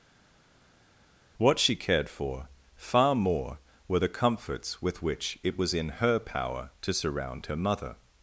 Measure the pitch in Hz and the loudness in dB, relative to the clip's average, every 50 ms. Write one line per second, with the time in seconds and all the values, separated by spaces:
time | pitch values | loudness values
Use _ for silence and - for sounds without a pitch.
0 | _ - _ _ _ _ - _ _ _ _ - - - - _ - _ _ _ | _ -20 _ _ _ _ -20 _ _ _ _ -20 -20 -20 -20 _ -20 _ _ _
1 | - _ - _ - - - - 110 135 156 - - - 113 - - - 90 78 | -20 _ -20 _ -20 -20 -2 4 4 4 6 6 2 2 2 0 2 2 4 4
2 | 71 - - - 73 67 65 67 71 - - - - - - - - - - 123 | 2 0 -4 -6 -4 -4 -4 -6 -8 -14 -18 -20 -20 -20 -20 -18 -8 2 4 4
3 | 131 143 139 120 98 92 87 73 64 62 62 - _ - - _ _ - 92 87 | 6 6 4 2 2 2 2 0 -2 -6 -10 -12 _ -20 -20 _ _ 0 2 2
4 | 92 87 - - 123 120 117 104 - - 69 - - - - - - 90 - - | 2 2 0 2 2 2 2 0 -4 -6 -6 -6 -6 -10 -10 -2 -4 -4 -4 0
5 | 85 80 71 - - - - - - 92 - - 92 85 87 82 80 78 73 - | -2 -2 -2 -2 -6 -10 -10 -2 -4 -2 0 0 0 0 2 0 -2 -2 -2 0
6 | 117 120 117 110 - - - 69 64 62 64 64 64 62 _ _ - - 92 - | 2 2 2 2 -2 -4 -4 -4 -4 -2 -4 -6 -10 -12 _ _ -4 -2 -2 0
7 | - 78 69 69 67 64 64 67 - - 76 78 90 101 101 - 73 62 58 - | -2 -2 -2 -2 -4 -6 -8 -10 -6 -6 -4 -2 0 0 -2 -2 -4 -12 -12 -14
8 | _ _ _ _ | _ _ _ _